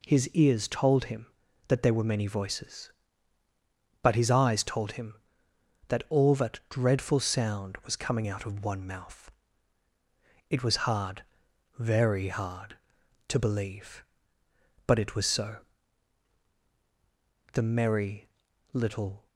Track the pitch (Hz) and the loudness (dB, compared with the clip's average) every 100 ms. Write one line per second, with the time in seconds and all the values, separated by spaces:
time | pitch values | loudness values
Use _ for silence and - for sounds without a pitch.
0 | - 143 127 165 147 113 - - 135 135 | 4 2 2 4 4 4 -2 0 4 4
1 | - 110 113 _ _ _ - 127 120 113 | 0 -10 -14 _ _ _ -2 2 4 2
2 | 110 104 101 104 95 - - - - _ | 0 0 -2 -2 -4 -8 -10 -18 -20 _
3 | _ _ _ _ _ _ _ _ _ _ | _ _ _ _ _ _ _ _ _ _
4 | 123 110 117 123 131 110 - - 104 - | 2 4 4 4 4 0 -2 -6 -6 -8
5 | 113 - _ _ _ _ _ _ - 120 | -14 -16 _ _ _ _ _ _ -4 -4
6 | - 151 139 135 113 - _ 131 127 135 | 0 4 4 4 0 -4 _ 0 2 2
7 | - 143 - - 110 104 98 92 - - | 2 0 2 0 0 -4 -8 -14 -8 -8
8 | - 117 107 95 110 101 104 98 95 95 | -2 -2 -2 -6 -8 -6 -4 -6 -8 -12
9 | - - - _ _ _ _ _ _ _ | -14 -20 -20 _ _ _ _ _ _ _
10 | _ _ _ _ _ 135 120 - - 107 | _ _ _ _ _ -2 0 0 0 0
11 | 95 92 - _ _ _ _ - 113 110 | -2 -8 -18 _ _ _ _ -6 0 2
12 | 113 98 95 - 92 90 - - _ _ | 4 0 -4 -6 -8 -10 -16 -20 _ _
13 | _ _ - 127 113 104 98 101 - - | _ _ -4 0 0 -2 -4 -10 -18 -20
14 | _ _ _ _ _ _ _ _ - 113 | _ _ _ _ _ _ _ _ 2 2
15 | 101 - - - 104 - _ _ _ _ | 2 -2 -2 -2 -4 -12 _ _ _ _
16 | _ _ _ _ _ _ _ _ _ _ | _ _ _ _ _ _ _ _ _ _
17 | _ _ _ _ _ - 113 117 113 107 | _ _ _ _ _ -2 0 2 2 0
18 | 101 104 _ _ _ _ _ 131 113 - | -2 -8 _ _ _ _ _ -2 -2 -2
19 | 101 98 _ | -6 -8 _